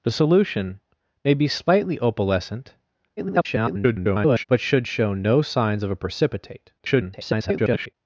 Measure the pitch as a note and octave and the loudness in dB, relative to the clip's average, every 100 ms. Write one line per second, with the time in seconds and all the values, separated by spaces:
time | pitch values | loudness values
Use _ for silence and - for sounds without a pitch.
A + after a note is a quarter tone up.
0 | A#2+ - D#3 F3+ G3+ G#2+ F#2+ F#2+ _ _ | -4 0 4 4 4 -2 -6 -8 _ _
1 | _ _ C#3+ C#3 D3 - - F#3+ F#3 D#3 | _ _ 0 2 0 0 2 2 2 0
2 | A#2+ A2 G2 F#2+ - A2 - _ _ _ | -2 0 0 0 -2 -12 -12 _ _ _
3 | _ - G3 F#3 - G#3+ A2+ G2+ A#2+ A2+ | _ -10 -2 0 0 -2 -2 0 0 0
4 | F#2 G2 G#2 A#2 - B2 - C#3 A#2+ - | 0 2 2 0 0 -2 2 0 0 -2
5 | G#2+ G2 G2+ C3 D3+ C3+ A2 G#2 G2+ G2 | -2 0 2 2 2 -2 0 -2 -4 -4
6 | - - A2+ B2 - - _ _ - C3 | -6 -2 -2 -2 -12 -20 _ _ -2 -2
7 | F#2 G2 - A2 G#2+ F#2+ A2 A2 - _ | -2 -12 -4 -4 -2 0 0 0 -6 _